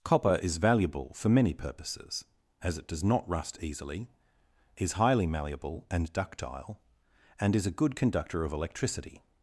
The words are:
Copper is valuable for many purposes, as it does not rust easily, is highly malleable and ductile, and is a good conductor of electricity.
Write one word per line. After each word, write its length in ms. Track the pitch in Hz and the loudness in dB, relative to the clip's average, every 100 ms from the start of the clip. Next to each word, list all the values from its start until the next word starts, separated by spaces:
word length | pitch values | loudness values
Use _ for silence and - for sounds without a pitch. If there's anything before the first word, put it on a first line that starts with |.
Copper 320 | - 160 104 85 | 4 4 4 2
is 160 | 92 82 | 2 2
valuable 560 | 107 120 90 71 64 | 4 4 2 -2 -8
for 160 | - 107 | -2 4
many 240 | 123 110 | 6 6
purposes, 720 | 73 71 - - - - - - _ _ _ | 0 -8 -8 -12 -12 -12 -14 -14 _ _ _
as 160 | 92 78 | -4 -4
it 100 | - | -6
does 160 | 78 | -2
not 240 | 98 120 - | 2 0 0
rust 300 | 85 - - | -4 -4 -8
easily, 460 | 80 71 71 82 123 _ _ _ _ _ _ - | -10 -8 -8 -8 -10 _ _ _ _ _ _ -4
is 160 | 120 | -4
highly 340 | 92 117 127 85 | 2 4 4 2
malleable 580 | 80 73 71 73 82 _ | -2 -4 -6 -8 -10 _
and 220 | 90 82 | -2 0
ductile, 680 | - 95 - 64 65 - 107 _ _ _ _ _ - | -2 -4 -8 -10 -10 -14 -16 _ _ _ _ _ -2
and 160 | 101 | 2
is 120 | 104 92 | 2 0
a 40 | |
good 240 | 80 151 | 0 0
conductor 480 | - 127 85 - 85 | 2 0 0 -2 -2
of 100 | 80 | -2
electricity. 680 | 73 82 - 120 - 80 - _ _ | -2 -6 -4 -4 -4 -10 -18 _ _